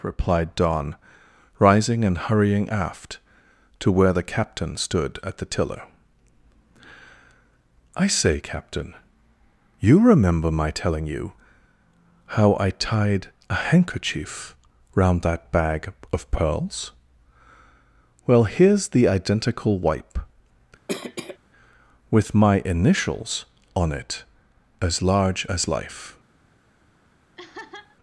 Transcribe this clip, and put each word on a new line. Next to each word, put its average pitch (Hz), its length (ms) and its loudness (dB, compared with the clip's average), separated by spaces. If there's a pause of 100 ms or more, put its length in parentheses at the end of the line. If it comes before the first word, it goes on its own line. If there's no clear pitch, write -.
replied 85 520 -2
Don, 78 400 -2 (640)
rising 107 440 4
and 92 140 0
hurrying 104 520 0
aft - 500 -8 (600)
to - 120 0
where 92 220 4
the 87 100 -2
captain - 540 -6
stood 73 460 -4
at 92 140 -10
the - 80 -8
tiller. - 380 -6 (2000)
"I 190 120 0
say, 82 320 0
captain, - 560 -10 (840)
you 123 180 8
remember 92 520 6
my 78 200 0
telling 78 380 -4
you 76 260 -8 (1040)
how 104 220 4
I 98 120 0
tied 104 580 -2 (200)
a 98 60 -2
handkerchief - 1040 -2 (380)
round 90 280 2
that 85 300 -4
bag 80 400 -2 (200)
of - 180 -6
pearls? 80 640 -4 (1300)
Well, 120 180 6
here's 190 440 2
the 120 200 4
identical 101 720 0
'wipe.' 80 400 -4 (1900)
with 110 220 2
my 104 300 4
initials 87 800 -2 (320)
on 82 160 0
it - 320 -12 (560)
as 85 200 -2
large 95 460 0
as - 240 -4
life. - 460 -8 (1900)